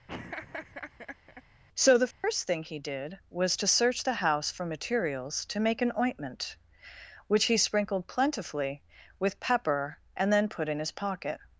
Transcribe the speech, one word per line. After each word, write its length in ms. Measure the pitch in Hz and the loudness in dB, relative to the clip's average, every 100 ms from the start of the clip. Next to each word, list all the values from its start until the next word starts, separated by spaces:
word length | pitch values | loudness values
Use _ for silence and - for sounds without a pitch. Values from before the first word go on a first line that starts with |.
| - - - 330 - 302 - - 294 - 320 269 - - _ _ - | -12 -12 -10 -12 -10 -14 -12 -16 -16 -16 -16 -16 -18 -20 _ _ -14
So 220 | - 269 240 | 2 6 6
the 100 | 247 | 4
first 380 | - 415 - | 0 -2 -2
thing 180 | - 165 | -2 -4
he 160 | 160 151 | -4 -8
did 400 | 147 135 147 190 _ | -6 -6 -8 -12 _
was 280 | 170 185 - | -2 0 2
to 100 | 196 | 2
search 360 | - 247 247 | 4 4 2
the 100 | - | -2
house 380 | 226 175 147 151 | 2 2 2 0
for 140 | - | -6
materials 800 | 175 160 - 240 170 135 131 - - | -6 -6 -2 0 0 -2 -4 -6 -4
to 120 | 208 | 0
make 220 | 220 226 | 0 2
an 120 | 240 - | 0 0
ointment, 580 | 247 - 139 - - - _ _ - - - - _ | -2 -2 -10 -8 -10 -10 _ _ -20 -20 -20 -20 _
which 180 | 208 | 2
he 120 | - 226 | 4 2
sprinkled 500 | - 208 202 190 - | 4 2 0 -2 -2
plentifully 760 | - 285 247 170 147 139 143 _ - - _ | 0 2 0 -4 -2 -2 -4 _ -20 -20 _
with 200 | 196 - | -2 -2
pepper 600 | - - - 143 139 151 _ | 0 2 4 2 0 -8 _
and 160 | - 196 | -2 4
then 160 | 208 208 | 4 2
put 200 | - 156 | -2 -2
in 100 | 147 | 0
his 120 | 156 | -4
pocket. 500 | - 202 185 147 - - | -4 -4 -4 -6 -8 -12